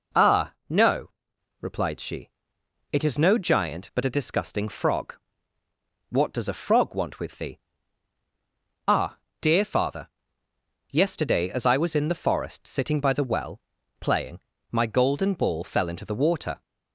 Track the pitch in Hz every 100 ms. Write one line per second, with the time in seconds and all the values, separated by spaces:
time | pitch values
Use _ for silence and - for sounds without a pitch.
0 | _ 165 202 101 78 _ _ 165 214 76
1 | - _ _ _ _ _ 95 - 87 73
2 | - 78 - _ _ _ _ _ _ 147
3 | 151 143 165 220 - 127 82 80 - -
4 | 127 143 - 107 - 104 104 - 160 85
5 | 53 - _ _ _ _ _ _ _ _
6 | _ 123 147 - 101 - - 233 190 95
7 | 82 - 85 - 76 64 _ _ _ _
8 | _ _ _ _ _ _ _ _ - 190
9 | 85 - _ _ 156 170 208 107 82 78
10 | - _ _ _ _ _ _ _ _ 143
11 | 196 - 135 95 90 123 123 135 165 151
12 | 151 170 143 87 67 - - - 127 151
13 | 135 135 131 92 67 98 _ _ _ _
14 | - 92 67 82 _ _ _ 117 117 127
15 | 131 143 190 190 104 80 - 110 90 85
16 | - 107 151 170 - 71 _ _ _